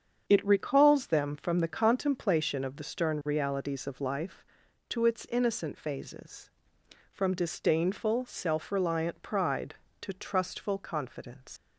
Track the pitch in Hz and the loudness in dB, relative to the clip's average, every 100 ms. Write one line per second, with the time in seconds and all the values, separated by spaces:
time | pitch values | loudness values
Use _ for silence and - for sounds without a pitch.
0 | _ _ _ 202 196 202 - 277 294 294 | _ _ _ 2 6 2 4 6 8 6
1 | - 156 147 147 - 175 165 - 220 247 | 2 0 0 -4 0 2 0 2 2 2
2 | 285 269 - 165 - 135 135 143 147 - | 0 0 2 2 0 -2 -4 -6 -12 -2
3 | 165 151 147 147 143 139 139 139 - 131 | 0 0 0 0 0 -2 -4 -4 -6 -4
4 | 135 139 165 - _ _ _ _ _ 240 | -4 -2 -6 -10 _ _ _ _ _ 2
5 | 233 226 - 247 240 226 151 - 151 139 | 2 0 -4 0 0 0 -6 -6 -6 -6
6 | 127 - - - - _ _ _ _ - | -8 -14 -14 -20 -20 _ _ _ _ -20
7 | _ - 190 180 175 - 180 160 175 202 | _ -2 0 0 -2 0 2 4 2 0
8 | 214 233 247 - 180 156 - 196 175 165 | 0 -2 -4 -6 -2 -2 -2 -2 0 0
9 | 165 - - 202 165 131 135 - _ _ | -2 -6 -4 -2 0 -2 -6 -12 _ _
10 | - 185 - 190 180 - - 196 - 156 | -12 -10 -2 -2 -2 -8 -4 -4 -4 -6
11 | 131 - 123 127 - - _ | -6 -10 -14 -16 -18 -20 _